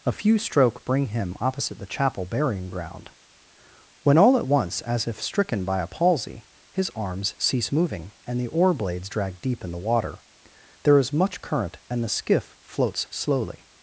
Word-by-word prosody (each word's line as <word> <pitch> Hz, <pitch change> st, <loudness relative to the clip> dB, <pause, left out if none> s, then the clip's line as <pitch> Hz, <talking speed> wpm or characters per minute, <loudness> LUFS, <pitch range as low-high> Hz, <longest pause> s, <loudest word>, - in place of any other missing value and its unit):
A -, -, +2 dB
few 220 Hz, +1 st, +3 dB
stroke 135 Hz, -, +2 dB
bring 135 Hz, +2 st, +1 dB
him 100 Hz, -5 st, -4 dB
opposite 130 Hz, +3 st, -2 dB
the -, -, -9 dB
chapel 100 Hz, -1 st, -1 dB
burying 105 Hz, -4 st, -2 dB
ground; 90 Hz, -3 st, -10 dB, 0.9 s
when 140 Hz, +1 st, +6 dB
all 240 Hz, +9 st, +8 dB
at 235 Hz, -, -2 dB
once, 135 Hz, -11 st, +1 dB
as 120 Hz, -1 st, -2 dB
if 110 Hz, -2 st, -5 dB
stricken 115 Hz, -, -1 dB
by 95 Hz, 0 st, -1 dB
a 85 Hz, -, -3 dB
palsy, 130 Hz, -, 0 dB, 0.2 s
his 190 Hz, -1 st, -1 dB
arms 100 Hz, -1 st, -3 dB
cease 125 Hz, -4 st, +1 dB
moving, 140 Hz, -, -1 dB
and 125 Hz, 0 st, -3 dB
the 125 Hz, -, -2 dB
oar 180 Hz, +6 st, +3 dB
blades 95 Hz, -, -4 dB
drag 95 Hz, -3 st, -4 dB
deep 125 Hz, -6 st, -3 dB
in 85 Hz, -, -6 dB
the 85 Hz, -, -7 dB
water. 115 Hz, +5 st, -1 dB, 0.6 s
There 145 Hz, -1 st, +8 dB
is 135 Hz, +1 st, 0 dB
much 180 Hz, +3 st, +1 dB
current, 150 Hz, -4 st, -3 dB
and 120 Hz, -1 st, -2 dB
the 115 Hz, -, -3 dB
skiff -, -, 0 dB
floats -, -, -2 dB
slowly. -, -, -2 dB
120 Hz, 180 wpm, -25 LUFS, 100-145 Hz, 0.9 s, all